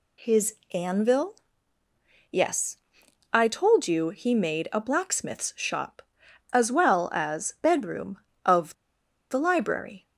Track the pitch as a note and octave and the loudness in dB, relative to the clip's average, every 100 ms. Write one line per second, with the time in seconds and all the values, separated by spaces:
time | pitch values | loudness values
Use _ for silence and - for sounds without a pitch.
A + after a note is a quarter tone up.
0 | _ _ - A3 G3+ - _ F3+ F3+ G3 | _ _ 2 2 2 -8 _ -6 -2 0
1 | A3 C4 F4+ - _ _ _ _ _ _ | 2 2 0 -8 _ _ _ _ _ _
2 | _ _ _ F#3 - - F3 - _ _ | _ _ _ -2 -2 -2 -8 -12 _ _
3 | _ _ _ A3+ A3+ - G4+ A4 - D#3+ | _ _ _ 0 2 2 4 4 2 -2
4 | D#3+ G3+ A#3+ A#3+ E3+ D#3 E3 G#3+ G#3+ D4+ | -2 -4 -2 0 0 -4 -4 -6 -2 -4
5 | F#4 - - - - - - D#3 - - | -2 -6 -6 -8 -10 -8 -6 -6 -8 -14
6 | _ _ _ - _ B3 A3+ C4+ E4+ F#3 | _ _ _ -20 _ 0 2 2 4 2
7 | F3 F3 D3+ D#3 - - D#4 E4+ F#3+ E3 | 0 -4 -4 -6 -8 -2 2 2 -2 -8
8 | F#3+ G3 _ _ - F3 E3+ - _ _ | -10 -12 _ _ 2 2 2 -18 _ _
9 | _ _ _ C4 E4 F4 G3+ - - F#3+ | _ _ _ -2 0 0 0 -4 -6 -18
10 | _ | _